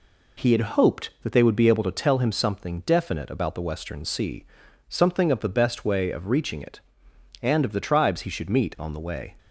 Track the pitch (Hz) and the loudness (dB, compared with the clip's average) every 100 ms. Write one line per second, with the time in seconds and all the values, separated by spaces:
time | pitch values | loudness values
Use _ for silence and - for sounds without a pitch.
0 | _ _ _ - 127 110 107 - - - | _ _ _ -2 2 2 2 4 4 2
1 | - _ 113 127 120 107 113 110 95 - | -14 _ 0 4 4 6 4 4 0 -2
2 | 147 131 120 101 110 98 87 87 - 170 | 0 2 0 0 -2 -4 -6 -6 0 0
3 | - 80 67 78 85 85 87 78 - 73 | 2 -6 -6 -4 -4 -2 -6 -6 -8 -10
4 | - - 98 57 - _ - _ _ - | -8 -4 -6 -6 -14 _ -20 _ _ 2
5 | 180 - 175 123 104 110 120 - 104 98 | 2 4 2 2 0 2 0 0 -2 0
6 | 92 - 92 135 143 76 - - _ _ | 0 -4 -2 -2 -2 -10 -12 -18 _ _
7 | - _ - - 120 156 123 101 - 151 | -20 _ -20 -6 -2 0 0 -2 0 2
8 | 131 90 95 - 87 123 101 - 78 76 | 2 -2 -8 -8 0 0 0 -4 -8 -6
9 | 82 78 - - _ | -6 -8 -10 -18 _